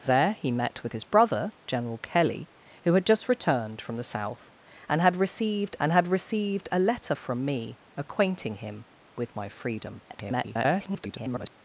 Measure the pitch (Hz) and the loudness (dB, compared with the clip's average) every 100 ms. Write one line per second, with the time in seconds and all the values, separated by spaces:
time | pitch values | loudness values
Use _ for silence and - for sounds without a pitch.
0 | - 127 170 214 139 120 120 - 117 113 | 4 4 4 0 -2 0 -2 -4 -8 -6
1 | - 208 233 107 175 - - 123 120 113 | 2 4 6 2 -4 -8 -4 -4 -2 -6
2 | - 175 156 - - - - - 175 180 | 0 2 2 0 -12 -18 -20 -2 2 4
3 | 185 220 - 247 - 127 110 110 - 117 | 4 2 4 0 2 2 -2 -8 -8 -4
4 | 123 110 104 117 - - - - - 156 | -2 -2 -4 -8 -14 -20 -20 -20 -2 4
5 | 180 180 190 - 220 208 202 - 151 175 | 4 4 0 2 -2 0 -4 0 4 4
6 | 175 185 - 220 202 196 - 185 190 240 | 4 0 0 -2 0 -2 0 2 2 0
7 | - 143 - 123 139 131 113 120 - - | -2 -4 -2 -2 -2 -2 -6 -12 -12 -10
8 | 143 - 190 185 - 101 107 104 - - | -8 0 0 2 -4 -6 -8 -10 -16 -20
9 | - - 120 107 101 - 123 110 92 123 | -16 -8 -6 -6 -8 -6 -6 -6 -8 -12
10 | _ - 101 123 110 110 131 185 190 190 | _ -12 -4 -4 -2 0 0 0 -2 -6
11 | 101 - 117 113 104 - | -8 -8 -6 -6 -8 -14